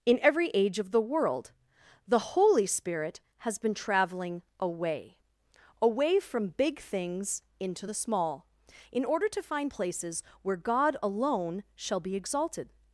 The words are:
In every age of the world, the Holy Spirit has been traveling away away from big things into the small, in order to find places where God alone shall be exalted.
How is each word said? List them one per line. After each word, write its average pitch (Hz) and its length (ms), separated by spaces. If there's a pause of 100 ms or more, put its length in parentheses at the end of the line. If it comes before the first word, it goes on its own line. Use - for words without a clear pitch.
In 240 160
every 302 280
age 196 300
of 190 140
the 226 100
world, 220 500 (560)
the 233 120
Holy 349 460
Spirit 170 540 (200)
has 220 200
been 220 140
traveling 180 680 (180)
away 165 580 (640)
away 277 380
from 220 300
big 277 280
things 185 640 (160)
into 190 300
the 208 80
small, 175 540 (440)
in 254 140
order 320 240
to 415 140
find 285 280
places 175 540 (180)
where 190 140
God 254 480
alone 202 640 (100)
shall - 240
be 190 160
exalted. 196 540 (240)